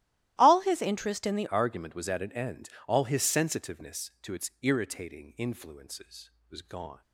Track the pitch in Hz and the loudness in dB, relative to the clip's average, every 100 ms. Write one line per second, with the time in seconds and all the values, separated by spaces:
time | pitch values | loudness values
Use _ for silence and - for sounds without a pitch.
0 | _ _ _ - 269 359 381 339 196 202 | _ _ _ 8 10 10 4 0 0 -2
1 | 214 202 208 208 208 101 117 95 80 87 | -2 -2 -2 -2 0 0 0 -2 -8 -8
2 | 85 92 98 120 127 80 - - - 123 | -4 -4 -4 -6 -6 -8 -16 -18 0 2
3 | 123 135 - 151 160 - - 85 82 - | 2 0 2 2 0 -2 -6 -12 -12 -10
4 | - _ - 90 - _ 127 131 98 - | -12 _ -10 -8 -8 _ 0 0 -2 -8
5 | 87 76 73 - 120 110 80 71 67 - | -10 -12 -16 -6 -6 -6 -14 -18 -16 -18
6 | - - - _ _ 80 - 90 82 67 | -16 -20 -20 _ _ -18 -14 -12 -12 -14
7 | _ | _